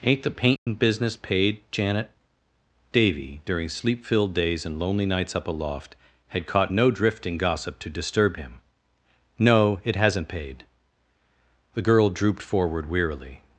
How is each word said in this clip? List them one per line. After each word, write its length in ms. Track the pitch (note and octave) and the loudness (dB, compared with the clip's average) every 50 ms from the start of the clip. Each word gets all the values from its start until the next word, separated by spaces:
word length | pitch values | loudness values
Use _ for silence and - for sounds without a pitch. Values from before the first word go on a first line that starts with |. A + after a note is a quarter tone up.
| - | 4
"Ain't 200 | A#2+ C3+ C3+ - | 2 2 2 0
the 80 | C3+ | -6
paintin' 420 | - - - B2+ C3+ - _ A#2+ G#2+ | -4 2 2 2 2 2 _ -6 -2
business 400 | - A#2+ A2+ G#2+ G#2 A#2 A2+ G#2+ | 2 2 2 2 0 -2 -4 -4
paid, 460 | - - - G2+ F#2 G2 G#2 G#2+ G#2+ _ _ | -8 -4 -2 0 2 2 0 0 -4 _ _
Janet?" 380 | - - G#2 G2 G2+ G#2 A2 - _ _ _ _ _ _ _ _ _ _ _ _ _ _ _ _ | -4 -2 0 0 0 -2 -4 -8 _ _ _ _ _ _ _ _ _ _ _ _ _ _ _ _
Davy, 520 | - A#2+ A2+ G2+ D#2 C#2+ C#2 C2+ C#2+ D2+ _ | 2 4 4 4 2 -2 -8 -12 -14 -12 _
during 240 | - F2+ E2 E2 E2 | -4 -4 -4 -4 -6
sleep 340 | - - - A#2 A#2+ A#2+ - | -8 -4 -2 -2 -2 -2 -2
filled 300 | - A#2 G#2+ G#2 G2 E2+ | -2 0 0 0 0 0
days 320 | F2 E2+ E2+ E2+ E2 - | -2 0 0 -2 -2 -4
and 140 | E2 D#2 D#2 | -6 -6 -4
lonely 260 | F2 F#2 G2 G2+ G2+ | -2 -2 0 0 0
nights 300 | G2 F#2+ F#2 F2+ - - | 0 0 -2 -4 -4 -4
up 120 | F2+ - | -6 -4
aloft, 480 | F2+ E2 D#2 D#2 D2 C#2+ C#2 - - - _ _ _ _ _ _ _ | -4 -6 -4 -4 -6 -6 -8 -12 -16 -20 _ _ _ _ _ _ _
had 180 | - F#2 E2 | -6 -6 -6
caught 260 | - - G2 F#2+ F#2 | 0 0 0 0 2
no 180 | F#2+ G#2 B2 C3 | 2 2 2 2
drifting 480 | A2+ F2+ G#2 A2+ - - - F2+ E2+ | 2 2 0 0 0 -2 -8 -6 -4
gossip 420 | E2 F#2 F2+ E2+ - - - - _ | -2 -2 -2 -2 -2 -6 -10 -12 _
to 100 | - F#2 | -14 -10
disturb 480 | D#2 E2+ E2 - - G#2+ G#2 G2+ F2 | -8 -8 -8 -2 2 2 2 2 0
him. 240 | - D2 C2 - - _ _ _ _ _ _ _ _ _ _ _ _ _ _ _ - | -4 -14 -14 -16 -20 _ _ _ _ _ _ _ _ _ _ _ _ _ _ _ 2
"No, 420 | A2 A#2+ A#2 A2 G#2+ G#2 G2+ F#2 - | 4 6 6 6 6 4 2 -2 -4
it 120 | A#2 G#2+ | -4 0
hasn't 320 | F#2+ G#2+ G#2+ F#2+ F#2+ D#2+ - | 2 2 2 2 0 -6 -6
paid!" 360 | - E2 D2 C#2 C2 - - _ _ _ _ _ _ _ _ _ _ _ _ _ _ _ _ _ _ _ _ _ | -8 -10 -8 -10 -12 -16 -20 _ _ _ _ _ _ _ _ _ _ _ _ _ _ _ _ _ _ _ _ _
The 100 | _ A#2 | _ -2
girl 280 | F#2+ A2 A2+ A2 G#2+ G2+ | 2 4 6 6 6 4
drooped 340 | F2+ - G2+ G#2 F#2+ - | 2 2 0 0 0 -2
forward 460 | - - - F#2+ F2+ E2 E2 E2 D#2 D2+ | -6 -2 0 0 0 0 -2 -4 -4 -2
wearily. 540 | F2 F2+ F2 D#2+ D2 C2+ C2 C2+ C#2 - _ _ _ | -2 0 0 -2 -4 -8 -12 -16 -18 -20 _ _ _